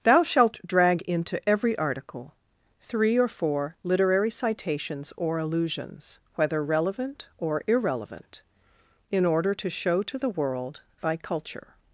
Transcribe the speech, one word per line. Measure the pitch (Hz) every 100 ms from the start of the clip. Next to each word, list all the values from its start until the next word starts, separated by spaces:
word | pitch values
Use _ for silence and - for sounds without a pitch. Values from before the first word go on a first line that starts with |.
Thou | 220 285
shalt | 330 285 233 -
drag | - 185 180 175
into | - 170 170 180 -
every | 208 240 -
article | 151 131 - 127 139 _ _ _ _ _
three | - 226 220 240
or | 247
four | - 160 143 147 -
literary | 180 185 190 190 220
citations | - 233 220 185 147 - 143 143
or | - 165 160
allusions, | 160 165 165 147 - - - - _
whether | - 151 156
relevant | 147 156 170 196 269 285 - _
or | 160 156 -
irrelevant, | 247 208 127 104 - - - _ _ _ _ _ _ _
in | 190
order | 180 160 190
to | 196 185
show | - 185 175
to | 208 262
the | 262
world | 170 139 127 127 151 _ _
thy | 160 165
culture. | - 165 - - - _ _